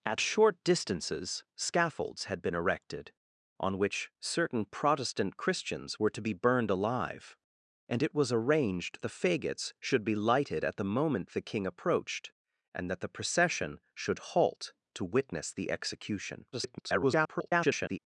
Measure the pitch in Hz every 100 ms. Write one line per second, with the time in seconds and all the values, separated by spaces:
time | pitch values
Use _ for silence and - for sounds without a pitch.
0 | 107 110 - - 220 185 - 175 - 92
1 | - 78 87 - - - - 170 170 -
2 | - - - 92 92 87 90 82 _ 71
3 | - _ _ _ _ _ 95 95 98 -
4 | - _ - - 170 120 101 - 147 151
5 | 120 - 98 - - 180 - 73 69 -
6 | 107 - 110 95 117 127 107 92 104 123
7 | 78 78 - - _ _ _ _ - 120
8 | 156 147 127 117 120 156 117 90 - -
9 | 113 - 185 165 82 - - - - 127
10 | 107 104 107 127 143 78 71 - 98 113
11 | 160 110 87 101 - 113 95 - 175 139
12 | - - - _ _ _ _ - 90 92
13 | - - 104 - 175 - 80 67 _ -
14 | - 90 - 175 151 - - _ _ -
15 | 92 120 - 82 - - 92 87 - -
16 | - 101 - - - 123 - - - 131
17 | 135 156 156 - - 170 156 - 92 95
18 | _